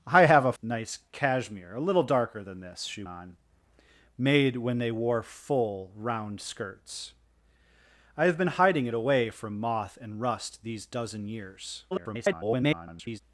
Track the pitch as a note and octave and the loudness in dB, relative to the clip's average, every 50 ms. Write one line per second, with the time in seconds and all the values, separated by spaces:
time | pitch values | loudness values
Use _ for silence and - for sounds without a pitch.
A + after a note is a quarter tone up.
0 | _ - C#3 F3+ F3 D3+ D#3+ D3 C3 B2+ A#2+ - - A2+ A#2+ A2+ A2+ - - - | _ 6 8 8 10 10 10 8 8 4 -2 -2 -6 -4 -4 -4 -4 -8 -10 -14
1 | _ _ - - D3 C3+ C3 B2+ A2+ G2+ G#2+ F#2+ F2 F2 G2+ A#2+ D#3 F#3+ F#3+ F3+ | _ _ -6 -2 0 0 0 0 -2 -6 -10 -14 -14 -12 -8 -4 -2 2 4 4
2 | D#3+ - C#3+ B2+ A#2 - - G#2+ G2 F#2+ F#2 F#2 F#2 F2+ - - - - - G#2+ | 4 4 4 2 2 0 -4 -12 -12 -10 -12 -12 -12 -14 -12 -12 -12 -10 -10 -10
3 | G2+ F2 F2+ F2 F2+ F2+ F2 _ _ _ _ _ _ _ _ _ _ _ _ _ | -10 -10 -12 -12 -14 -16 -18 _ _ _ _ _ _ _ _ _ _ _ _ _
4 | _ _ _ - B2+ C3+ C#3+ C#3+ C#3 C3+ A#2+ B2 A#2 B2 B2 A#2+ A#2+ A#2 A2+ A2 | _ _ _ 0 2 4 6 6 4 4 2 0 -2 -2 0 0 0 -2 -2 0
5 | A#2 A#2+ A#2+ A#2 G2+ - - - - - D3 C3 A#2 G#2+ G2+ F#2+ F#2+ F#2 G2 G#2 | 0 0 0 0 -2 -6 -16 -18 -4 -2 0 0 2 0 -2 -8 -10 -12 -14 -8
6 | G#2+ A#2+ A#2 A2 G#2+ G#2 G#2 G2 - - - - A2 F#2+ F#2+ - _ - - - | -6 -4 -4 -4 -6 -8 -8 -10 -10 -12 -10 -8 -10 -10 -10 -16 _ -16 -14 -14
7 | - - - _ _ _ _ _ _ _ _ _ _ _ _ _ _ _ _ _ | -14 -16 -18 _ _ _ _ _ _ _ _ _ _ _ _ _ _ _ _ _
8 | _ _ _ - D#3+ F3+ E3+ D#3+ F#3 E3+ - - F#3 G3 F#3 D3 B2+ A#2 A2+ A#2 | _ _ _ 2 2 2 4 2 0 -2 4 4 4 4 4 2 0 0 -2 0
9 | A2+ C3+ C#3 B2+ A#2 A2 - - - G#2+ G#2 G#2 A2+ A#2 A2+ A2 G2+ F#2 - - | 2 4 4 4 2 0 -2 -8 -10 -8 -6 -4 -2 -2 -2 -2 -4 -6 -10 -14
10 | B2 G#2+ G#2+ G#2+ A#2+ B2 A2+ G2 - - - - - A2+ A2+ G#2 F#2+ _ - B2 | -14 -12 -8 -4 -2 -2 -2 -2 -6 -14 -14 -12 -10 -10 -10 -10 -12 _ -6 -6
11 | A#2 G#2+ G#2+ G#2+ G#2 G#2 A2 A2+ G2+ F#2+ G2 - - - - - - _ F#3+ - | -6 -6 -8 -8 -8 -8 -8 -10 -12 -14 -16 -16 -14 -14 -14 -14 -10 _ -6 -6
12 | - A2+ G#2 A#2 - G3+ F#3 - - G#2+ A#2 B2+ B2+ C#3+ D3+ E3 - - E2+ E2+ | -6 -6 -8 0 0 0 0 0 0 0 0 2 4 2 2 0 -4 -14 -14 -12
13 | - A#2+ A2+ G2+ _ _ | -10 -10 -10 -10 _ _